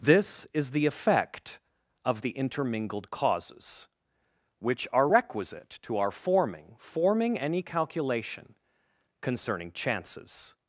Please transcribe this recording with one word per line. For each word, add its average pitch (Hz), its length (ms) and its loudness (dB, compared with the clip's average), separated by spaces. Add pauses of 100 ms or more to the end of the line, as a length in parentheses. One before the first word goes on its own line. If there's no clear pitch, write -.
This 175 480 4
is 143 200 -2
the 147 160 0
effect - 720 0 (440)
of 113 180 0
the 123 100 -2
intermingled 113 800 -4
causes, - 760 -4 (720)
which 117 340 -2
are 135 160 6
requisite 147 760 0
to 113 160 -4
our 101 120 2
forming 104 680 0
forming 220 600 0
any 160 240 0
calculation 156 960 -2 (640)
concerning 92 540 -2
chances. - 800 -6 (160)